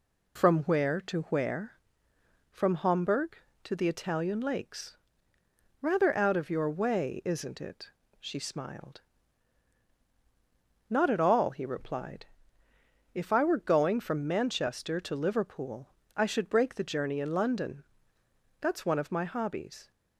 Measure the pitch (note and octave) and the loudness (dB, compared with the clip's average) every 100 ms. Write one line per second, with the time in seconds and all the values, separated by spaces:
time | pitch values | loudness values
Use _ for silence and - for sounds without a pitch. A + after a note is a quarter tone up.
0 | _ _ _ - F3+ E3 D3+ D#3 C#3+ E3+ | _ _ _ 4 6 6 4 2 2 0
1 | - E3+ D#3 D3+ A#2+ B2 A3 _ _ _ | -2 -6 -2 0 0 -4 -8 _ _ _
2 | _ _ _ _ _ - F#3+ E3+ F#3 F3+ | _ _ _ _ _ 0 0 2 2 2
3 | F3 A3+ E4 - _ _ - F3+ F3 E3 | 2 0 0 -10 _ _ -8 -2 0 -2
4 | - D#3+ E3+ G#3 C4 C4 - - - _ | -4 -2 -2 -2 -4 -4 -6 -14 -16 _
5 | _ _ _ _ _ _ _ _ D4 F#4 | _ _ _ _ _ _ _ _ 0 4
6 | F#4+ G#3 G3+ F#3 D3+ D#3+ D3+ D#3 A#3 G#3+ | 4 4 2 2 0 0 0 0 0 0
7 | C#3+ - - D#3+ C3 - - - - _ | -2 -4 -4 -4 -6 -10 -12 -12 -20 _
8 | _ _ - C#3+ - D3+ C3 B2 C3+ - | _ _ -10 -8 -8 -8 -10 -12 -16 -20
9 | _ _ _ _ _ _ _ _ _ _ | _ _ _ _ _ _ _ _ _ _
10 | _ _ _ _ _ _ _ _ _ A#3 | _ _ _ _ _ _ _ _ _ 2
11 | E4 G3 E3 A#3 D#3+ C3+ C3 B2+ - B2+ | 2 4 4 4 2 -2 -6 -6 -6 -8
12 | B2+ - - _ _ _ _ _ _ _ | -8 -14 -18 _ _ _ _ _ _ _
13 | _ E3+ E3+ A3 D#4 C#4+ - D#3 D#3 A3+ | _ -10 2 2 4 0 4 4 6 0
14 | - D3+ D3 F3+ B3 - B2+ - - E3 | -2 -2 0 0 0 0 -2 -4 -4 -4
15 | - C#3+ D#3+ A3 F#3+ - C3 A2+ C3+ _ | -4 -2 0 0 -4 -8 -8 -8 -12 _
16 | _ - G#3+ - F3+ A3 C4 - E3+ D3+ | _ -2 0 0 2 2 2 -2 -4 -2
17 | C#3+ C#3+ C#3+ E3+ A3+ A3+ D#3 C#3+ - _ | -2 -2 0 0 0 -2 -4 -8 -18 _
18 | _ _ _ _ _ _ D#4+ - F3+ D3+ | _ _ _ _ _ _ -4 -2 0 0
19 | D3+ E3+ F3 A#3+ A3 - - - - _ | 0 -4 -4 -4 -4 -6 -10 -18 -20 _
20 | _ | _